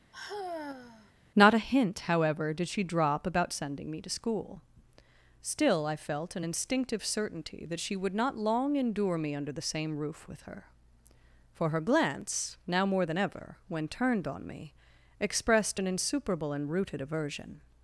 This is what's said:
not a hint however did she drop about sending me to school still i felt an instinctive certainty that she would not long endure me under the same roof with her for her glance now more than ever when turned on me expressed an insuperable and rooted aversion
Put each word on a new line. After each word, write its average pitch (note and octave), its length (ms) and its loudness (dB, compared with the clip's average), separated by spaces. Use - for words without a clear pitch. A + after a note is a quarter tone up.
not G#3 180 10
a A3 60 6
hint A#3+ 400 2
however D#3 540 2
did E3 140 -2
she G#3 160 -2
drop D#3+ 420 2
about F3 260 0
sending C#3+ 380 -6
me D#3 120 -6
to F#3 80 -12
school - 520 -4
still G3+ 420 2
i D3+ 120 -2
felt D#3 400 -6
an E3+ 100 -2
instinctive A3+ 640 -2
certainty - 640 -4
that E3 120 -6
she - 160 -4
would F#3 180 -2
not A#3 220 0
long A#3+ 400 0
endure G#3 420 2
me D3+ 160 -2
under C#3+ 200 -4
the - 80 -6
same D#3 360 -2
roof D3+ 300 -6
with - 140 -12
her - 240 -14
for E3 160 0
her D#3+ 100 2
glance F3+ 760 0
now F3+ 180 2
more F#3+ 200 4
than D#3+ 120 -2
ever - 420 -4
when D#3 180 -2
turned A#3 400 0
on C#3 180 -6
me - 280 -12
expressed - 580 2
an F#3+ 80 0
insuperable F#3 640 0
and C#3+ 200 -2
rooted F3+ 280 -2
aversion D3+ 640 -6